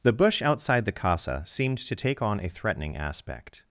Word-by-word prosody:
The 120 Hz, -2 st, +6 dB
bush 210 Hz, -, +5 dB
outside 145 Hz, -5 st, +3 dB
the 100 Hz, -, 0 dB
casa 85 Hz, -8 st, -1 dB
seemed 130 Hz, +5 st, 0 dB
to 125 Hz, +2 st, -3 dB
take 130 Hz, -2 st, -1 dB
on 105 Hz, -2 st, 0 dB
a 90 Hz, -, -5 dB
threatening 75 Hz, -3 st, -4 dB
aspect. 75 Hz, -1 st, -8 dB
115 Hz, 195 wpm, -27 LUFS, 85-135 Hz, -, The